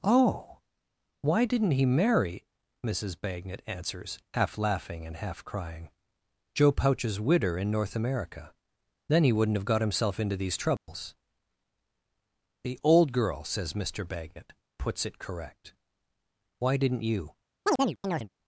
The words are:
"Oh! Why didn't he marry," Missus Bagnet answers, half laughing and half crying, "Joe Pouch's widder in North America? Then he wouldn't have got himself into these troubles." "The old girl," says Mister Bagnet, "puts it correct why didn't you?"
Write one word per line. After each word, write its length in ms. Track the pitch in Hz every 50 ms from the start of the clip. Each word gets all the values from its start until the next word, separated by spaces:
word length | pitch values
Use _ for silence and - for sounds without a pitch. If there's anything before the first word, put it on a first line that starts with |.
| -
"Oh! 580 | 190 233 262 262 190 - - - - - _ _ _ _ _ _ _ _ _ _ _ _ _
Why 240 | - 143 170 214 247
didn't 260 | 226 247 233 220 180
he 140 | 143 131 135
marry," 640 | 127 127 147 165 240 240 135 101 85 87 - _ _ _ _ _ _ _ _
Missus 340 | - 113 101 - 110 98 85
Bagnet 460 | _ - 98 92 90 92 95 90 - _
answers, 500 | - 98 90 90 - - 90 - - - - _ _ -
half 240 | 123 107 - -
laughing 480 | 110 107 107 98 - - - 87 82 80
and 120 | 82 82
half 280 | - 107 98 85 - -
crying, 460 | - - 101 87 82 82 82 85 - _ _ _ _ _ _ _ _ _ _ _ _ _
"Joe 160 | - 147 143
Pouch's 480 | 139 - 127 139 131 - - 113 98 98
widder 360 | 107 123 170 165 113 90 85
in 140 | 90 98 104
North 260 | 107 107 107 104 -
America? 560 | 113 113 123 135 120 87 - - 76 76 - _ _ _ _ _ _ _ _ _ _ _ -
Then 140 | 147 170 160
he 100 | 131 113
wouldn't 240 | 107 110 107 107
have 140 | 101 98 110
got 100 | 113 110
himself 380 | 110 107 98 - 117 104 95 -
into 180 | 107 101 98
these 200 | 92 95 92 -
troubles." 560 | - - 160 139 - _ - 82 - - - - _ _ _ _ _ _ _ _ _ _ _ _ _ _ _ _ _ _ _ _ _ _ _ _ _ _ _ _ _ -
"The 160 | 123 127 -
old 300 | - 151 165 170 170 143
girl," 320 | 120 127 117 90 71 71 76
says 320 | - - 107 90 76 -
Mister 280 | 104 95 - - - 95
Bagnet, 500 | 85 92 85 80 80 - 82 - - - _ _ _ _ -
"puts 260 | - 120 - - -
it 140 | 107 - _
correct 560 | - - 92 85 80 - - _ _ - _ _ _ _ _ _ _ _ _ _ _ _ _ _ _ _ _
why 200 | _ 123 127 135
didn't 260 | 135 135 127 127 117 110
you?" 320 | 113 113 98 78 73 - _ _ _ _ _ _ - 359 - 196 180 135 _ - 196 180 143 113 101 _ _ _